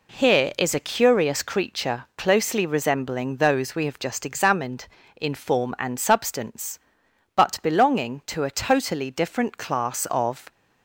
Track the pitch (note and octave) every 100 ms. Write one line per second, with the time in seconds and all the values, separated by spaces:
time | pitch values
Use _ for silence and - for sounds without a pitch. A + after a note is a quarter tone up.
0 | _ - C4 F3 C3+ - F3 D3 - -
1 | A#3+ A#3 D3 C#3+ - G3+ - - C3+ A#2+
2 | - - F#3 G#3 G#3+ A3 E3+ D3+ D3 C#3
3 | C3 B2+ B2+ C3 D3+ C3+ C3 E3 D3+ -
4 | C3 - C#3 - G3 G3 B2+ B2+ - _
5 | _ _ D3+ C#3 - C3 B2 - C3 B2
6 | - A#3 - - - - - - _ _
7 | _ _ _ - E3 - D#3+ E3 C4 A#3+
8 | A#2 C#3+ - E3 C#3 - - C4 - -
9 | C3+ B2+ E3+ - A#3+ - - C3 A#2+ -
10 | - C3+ A#2 B2+ - _ _ _